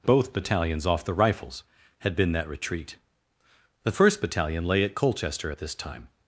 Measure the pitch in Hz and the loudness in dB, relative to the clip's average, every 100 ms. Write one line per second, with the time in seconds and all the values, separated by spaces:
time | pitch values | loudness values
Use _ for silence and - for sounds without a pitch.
0 | - 135 127 101 - 95 82 78 82 82 | 6 4 4 -4 -2 0 0 0 0 0
1 | - 87 113 - - - _ _ _ _ | 0 2 2 2 -8 -16 _ _ _ _
2 | 104 85 90 82 78 73 - 85 78 - | -4 0 2 0 -4 -8 -6 -8 -8 -18
3 | _ _ _ _ _ _ _ _ 113 - | _ _ _ _ _ _ _ _ -4 4
4 | 202 202 90 95 78 82 85 95 101 - | 4 4 -4 -2 -2 -2 2 2 2 0
5 | 139 104 80 - 80 73 76 - - 60 | 0 0 -6 -6 -8 -8 -10 -10 -12 -12
6 | 57 _ | -18 _